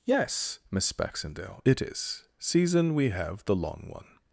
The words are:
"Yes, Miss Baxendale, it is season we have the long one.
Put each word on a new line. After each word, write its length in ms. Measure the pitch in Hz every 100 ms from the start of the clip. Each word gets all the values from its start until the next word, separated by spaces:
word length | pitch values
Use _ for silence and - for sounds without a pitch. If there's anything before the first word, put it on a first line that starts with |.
"Yes, 540 | - 262 - - - - _
Miss 200 | 95 -
Baxendale, 720 | - - - 78 - 92 -
it 160 | 127 131
is 440 | - - - - _ _
season 560 | - 170 175 170 165
we 140 | 151 135
have 340 | 92 82 95
the 100 | -
long 340 | 95 78 78 -
one. 280 | 82 - _ _